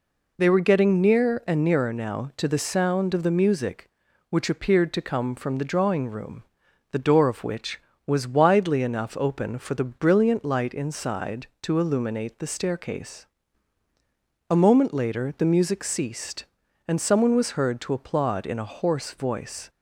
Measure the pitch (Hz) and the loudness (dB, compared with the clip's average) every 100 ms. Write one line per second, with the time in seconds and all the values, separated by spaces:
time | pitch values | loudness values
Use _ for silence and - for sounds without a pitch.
0 | _ _ _ - 180 190 175 196 196 190 | _ _ _ 0 4 4 4 4 4 4
1 | 190 226 240 233 - 156 160 160 123 117 | 4 4 2 -2 -2 0 2 2 0 -2
2 | 110 104 135 - 151 147 - 190 180 185 | -4 -4 -6 -4 -2 -2 -2 -2 0 0
3 | 190 175 170 170 196 185 113 - _ _ | 0 0 0 2 2 2 -4 -8 _ _
4 | _ _ _ 170 - 156 - 190 170 - | _ _ _ -4 -2 -4 2 2 2 -4
5 | - 135 123 123 147 135 139 175 196 170 | -4 -4 -2 -4 -6 -4 -2 0 0 0
6 | 127 107 - - _ _ _ _ _ 139 | -4 -8 -10 -14 _ _ _ _ _ -4
7 | 131 151 139 113 120 113 - - _ _ | 4 4 4 0 -8 -8 -10 -12 _ _
8 | - 143 123 135 165 202 175 139 123 117 | -2 -2 0 4 6 6 2 0 0 -4
9 | 113 - 139 139 113 131 - 131 127 - | -6 -4 -4 -2 -6 -6 -6 -4 -4 0
10 | 160 196 226 233 147 131 123 - 143 147 | 4 4 4 0 -2 -2 -2 -4 -6 -6
11 | 135 98 98 113 - _ - 160 170 135 | -6 -6 -6 -8 -12 _ -2 0 0 0
12 | 117 110 113 _ 156 - 185 175 - 98 | -2 -4 -6 _ -10 -4 -4 -4 -8 -10
13 | - - _ _ _ _ _ _ _ _ | -12 -20 _ _ _ _ _ _ _ _
14 | _ _ _ _ _ 170 185 254 269 139 | _ _ _ _ _ 4 6 6 4 -2
15 | 117 117 131 - 165 170 175 196 - - | -4 -4 -6 -2 2 2 2 -4 -6 -6
16 | 127 117 - - - _ _ _ - 165 | -6 -8 -12 -14 -16 _ _ _ -4 -4
17 | - 208 240 240 233 - 131 120 - 131 | 2 4 4 2 0 -2 -2 -2 -4 -6
18 | - 156 135 98 - 117 107 - 175 151 | -2 -2 0 -2 -4 -6 -8 -4 -2 -2
19 | - - 131 113 - - - _ | -6 -6 -4 -4 -8 -14 -16 _